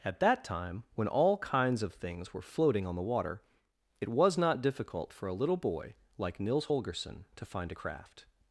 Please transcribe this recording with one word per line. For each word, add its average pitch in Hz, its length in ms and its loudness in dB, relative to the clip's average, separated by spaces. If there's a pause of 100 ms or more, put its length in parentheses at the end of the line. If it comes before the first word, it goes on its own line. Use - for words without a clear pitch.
At 95 160 -6
that 247 240 4
time, 90 400 -6 (120)
when 110 120 0
all 185 300 4
kinds 127 460 2
of 95 100 -4
things 87 400 -8
were - 80 -6
floating 113 460 2
on 87 80 -2
the 87 60 -2
water, 95 420 -2 (560)
it 110 100 -2
was 160 260 4
not 160 260 2
difficult 123 520 -2
for - 140 -8
a 92 60 -2
little 147 240 2
boy 95 380 -2 (220)
like 90 220 -4
Nils 123 280 0
Holgersson 95 600 -4 (100)
to - 100 -8
find 87 280 -4
a 82 40 -8
craft. - 520 -10 (240)